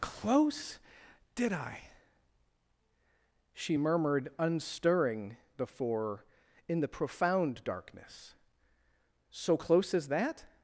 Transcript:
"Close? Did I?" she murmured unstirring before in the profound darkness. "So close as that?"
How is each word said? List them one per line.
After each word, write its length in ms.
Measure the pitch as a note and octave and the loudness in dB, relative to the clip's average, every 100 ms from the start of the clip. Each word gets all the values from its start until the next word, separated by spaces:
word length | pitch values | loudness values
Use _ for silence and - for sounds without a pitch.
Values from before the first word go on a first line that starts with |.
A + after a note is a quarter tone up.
"Close? 760 | - - G#3 C4+ D4+ - - - - - - - _ | -10 -6 4 4 4 0 -12 -14 -20 -20 -20 -20 _
Did 180 | - A#3+ | -2 0
I?" 300 | F3 A#2+ - - - _ _ _ _ _ _ _ _ _ _ _ _ _ _ _ | 0 -6 -10 -16 -20 _ _ _ _ _ _ _ _ _ _ _ _ _ _ _
she 240 | - - D3+ | -12 -2 0
murmured 540 | D3+ E3+ D#3 C#3+ C3 - | 2 2 2 2 -2 -2
unstirring 960 | E3 E3 - - E3+ F3+ C3+ A2 G2+ A2+ _ - | 0 0 -4 0 2 4 2 0 -8 -12 _ -8
before 680 | B2 - B2 A2 A2 G2+ - _ _ - - | -8 -4 -2 0 -2 -6 -12 _ _ -18 -4
in 120 | E3+ | -2
the 80 | C#3 | -2
profound 760 | - D3+ - F3 F#3+ D#3+ A2 | -2 -6 0 2 2 0 -2
darkness. 720 | - F#2 - - - - - - _ _ _ _ _ _ _ _ _ | -6 -6 -8 -20 -20 -20 -20 -20 _ _ _ _ _ _ _ _ _
"So 280 | - - D#3+ | -6 0 0
close 360 | - E3+ G3 | 6 4 4
as 140 | F#3 C#3+ | -2 0
that?" 380 | D3 C4 - - _ | -2 -2 -6 -18 _